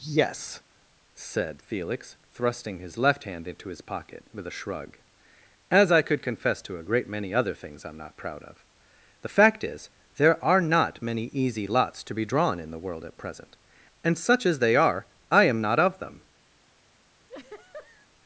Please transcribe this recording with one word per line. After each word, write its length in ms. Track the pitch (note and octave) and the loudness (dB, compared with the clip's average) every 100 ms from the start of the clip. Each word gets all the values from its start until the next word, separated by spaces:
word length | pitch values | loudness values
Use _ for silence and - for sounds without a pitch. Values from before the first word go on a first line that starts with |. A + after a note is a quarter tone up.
"Yes," 600 | C#3+ D3+ B2 - - - _ _ _ _ _ | 0 0 0 -4 -14 -16 _ _ _ _ _
said 480 | - - A2 E2 C#2+ | -20 -6 -4 -4 -8
Felix, 560 | _ G2+ E2+ A#2+ - - _ | _ -6 -6 -8 -10 -20 _
thrusting 480 | - A#2+ A#2+ A2 F2+ | -2 -2 -2 -10 -10
his 180 | F2+ E2+ | -10 0
left 280 | C3+ C3+ | 2 2
hand 220 | G#2 F2 E2+ | -6 -10 -10
into 220 | - G2 | -10 -12
his 120 | F2 | -12
pocket, 440 | - F#2+ D#2+ - - | -8 -10 -10 -18 -14
with 140 | G#2+ E2+ | -12 -10
a 100 | - | -10
shrug; 400 | - E2+ C#2+ - _ _ _ _ _ _ _ | -8 -8 -10 -18 _ _ _ _ _ _ _
"as 220 | F#3 F#3+ | 4 6
I 100 | E3 | 4
could 220 | D3+ C#3+ | 4 -2
confess 400 | - A#2 B2+ G#2 | -2 -2 -2 -2
to 160 | - F2 | -6 -10
a 40 | |
great 240 | E2 A#2+ - | 0 0 0
many 280 | G#2 G2 | -8 -2
other 180 | G#2+ G#2 | 0 0
things 320 | E2 D#2+ D2 | -6 -12 -12
I'm 120 | E2 D#2 | -14 -12
not 200 | D#2 - | -16 -10
proud 240 | F2+ D2+ | -10 -10
of. 200 | - - _ _ _ _ _ _ | -16 -20 _ _ _ _ _ _
The 80 | - | -2
fact 340 | - A3 G#3+ | 6 6 6
is, 280 | D#2 D2 - _ _ - | -8 -8 -16 _ _ 4
there 260 | D3+ D#3+ | 4 4
are 200 | C3 F#3 | 4 2
not 400 | E3 E3 F#2+ - | 4 2 2 -2
many 240 | A#2 A2+ A#2 | -4 -4 -4
easy 340 | C3+ C3 A2 G2 | -2 -2 -2 0
lots 340 | A#2+ G2 - | 2 0 -4
to 100 | - | -8
be 100 | A2 | -6
drawn 360 | G#2+ C3+ E3+ F2 | -2 0 0 -2
in 100 | D#2+ | -8
the 100 | D#2+ | -8
world 240 | F#2 E2 | -8 -8
at 140 | E2 - | -12 -10
present; 400 | F#2 D#2+ - - _ _ - _ | -10 -10 -18 -20 _ _ -20 _
and 160 | E3 E3+ | -2 0
such 280 | - B3 F#3+ | 2 2 2
as 140 | D3 | 2
they 140 | A#2 | 4
are 320 | B2 D#3 F2+ - _ _ | 6 4 0 -8 _ _
I 140 | F3+ | 4
am 160 | F3+ A2+ | 6 2
not 180 | G#2+ B2 | 2 2
of 200 | F3+ F3+ | 2 0
them. 240 | - - _ _ _ _ _ _ _ _ _ _ _ A4+ - G#4 - D#5 - _ _ _ | -14 -14 _ _ _ _ _ _ _ _ _ _ _ -20 -18 -20 -18 -20 -20 _ _ _